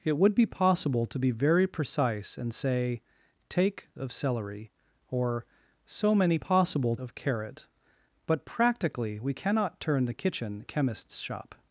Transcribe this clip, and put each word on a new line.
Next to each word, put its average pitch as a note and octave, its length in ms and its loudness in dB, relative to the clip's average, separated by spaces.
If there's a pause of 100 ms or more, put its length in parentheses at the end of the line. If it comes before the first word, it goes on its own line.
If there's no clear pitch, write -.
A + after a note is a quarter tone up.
It D3+ 140 2
would G3 160 6
be A3+ 140 4
possible D3+ 580 2
to B2+ 140 -6
be B2+ 120 2
very D#3 360 4
precise B2 720 -2
and A#2+ 160 -4
say, B2 480 -2 (480)
"Take F#3 480 -2
of C3 160 -6
celery, A2 580 -4 (380)
or B2 340 -2 (420)
so G#3+ 300 0
many E3+ 220 4
possible C3+ 600 2
of B2+ 160 -12
carrot, A2+ 540 -4 (580)
but D#3+ 200 0
practically B2 760 0
we C3 140 -2
cannot G#3 460 -2
turn C#3 260 2
the A#2+ 80 -4
kitchen G#2+ 460 -4
a A2+ 40 -14
chemist's - 560 -4
shop. - 360 -10 (160)